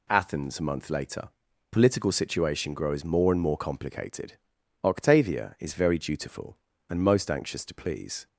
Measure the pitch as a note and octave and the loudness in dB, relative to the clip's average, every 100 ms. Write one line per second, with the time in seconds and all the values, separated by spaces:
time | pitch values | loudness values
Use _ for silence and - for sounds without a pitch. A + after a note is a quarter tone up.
0 | _ G#2 F#2 D2+ C#2 - D#2 C2+ - D2 | _ 0 0 -6 -6 -4 -4 -4 -4 -6
1 | C#2 - - _ _ _ _ A2 B2+ A#2 | -4 -10 -12 _ _ _ _ 4 6 4
2 | G#2+ - - - D#2 D2+ D2+ D2 D2+ D2 | -2 0 -2 0 0 -2 -6 -4 -4 -4
3 | E2 E2+ F2+ F2+ D#2+ D2+ - C#2 C#2+ - | 0 2 4 4 0 -2 -4 -6 -8 -10
4 | - - - - _ _ _ _ G2 - | -10 -10 -14 -16 _ _ _ _ 0 2
5 | - D#3 G#2+ C2 G#1 - D#2+ - F2 E2+ | 6 6 6 -4 -6 -12 -12 0 2 2
6 | - D2 - - G1+ - _ _ _ F2 | -2 -6 -6 -12 -14 -18 _ _ _ 2
7 | F#2+ G2+ - C#2+ - - - - F2+ C2+ | 4 4 2 -6 -6 -12 -12 -10 -8 -8
8 | G2 - - | -10 -14 -14